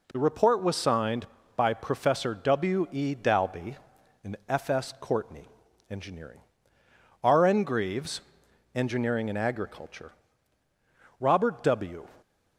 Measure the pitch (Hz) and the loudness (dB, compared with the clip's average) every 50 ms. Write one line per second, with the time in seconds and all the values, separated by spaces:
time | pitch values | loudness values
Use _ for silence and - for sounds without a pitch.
0 | _ - - 127 139 156 - - 214 226 240 196 185 180 160 - - 139 120 113 | _ -10 -4 0 0 0 2 4 4 4 4 4 0 -2 -2 0 0 2 2 2
1 | 110 110 113 120 120 - - _ _ _ _ - 120 117 113 - - - 135 - | 2 0 -2 -4 -6 -10 -20 _ _ _ _ 0 0 0 0 -2 -4 -6 -6 0
2 | - 143 131 - - 127 110 95 - 135 139 143 165 185 185 190 175 - 139 139 | 0 0 0 0 -4 -6 -6 -2 2 0 2 2 2 -2 0 -2 -2 -4 -4 -4
3 | 143 139 143 123 101 120 107 95 92 90 - 90 85 110 135 - _ _ _ _ | -4 -4 -4 0 2 4 4 4 2 0 -4 -10 -12 -12 -14 -14 _ _ _ _
4 | _ _ _ _ - 101 104 - _ - 131 139 - - 139 131 127 - - _ | _ _ _ _ -12 -12 -12 -12 _ -4 -4 -4 -2 -2 -2 -2 -4 -8 -16 _
5 | - - 131 110 - - - 73 - - - _ _ _ _ _ _ _ 104 98 | -4 -2 -2 -2 -2 -6 -16 -20 -20 -20 -20 _ _ _ _ _ _ _ -12 -12
6 | 90 98 90 82 80 69 60 - _ _ _ _ _ _ _ _ _ _ _ _ | -12 -12 -14 -14 -16 -16 -18 -20 _ _ _ _ _ _ _ _ _ _ _ _
7 | _ _ _ _ - 120 139 156 175 185 196 214 196 139 127 117 101 92 95 123 | _ _ _ _ 2 4 6 6 6 6 4 2 0 0 0 -2 0 -2 -4 -6
8 | 156 - - - - _ _ _ _ _ _ _ _ _ _ 127 127 123 120 123 | -6 -8 -12 -12 -14 _ _ _ _ _ _ _ _ _ _ -2 -2 0 -2 -2
9 | 120 117 120 113 110 107 101 104 110 120 123 110 98 - - - 80 - - - | 0 0 0 0 -2 -2 -2 -2 -2 -2 -2 -4 -8 -8 -8 -18 -18 -18 -16 -20
10 | 82 78 _ _ _ _ _ _ _ _ _ _ _ _ _ _ _ _ _ _ | -20 -20 _ _ _ _ _ _ _ _ _ _ _ _ _ _ _ _ _ _
11 | _ - _ _ 131 131 160 185 214 240 165 - - 147 123 107 104 87 87 85 | _ -20 _ _ 4 4 4 4 4 0 -2 2 2 2 2 2 -2 -10 -10 -12
12 | - - - - _ _ _ _ _ _ _ | -14 -18 -20 -20 _ _ _ _ _ _ _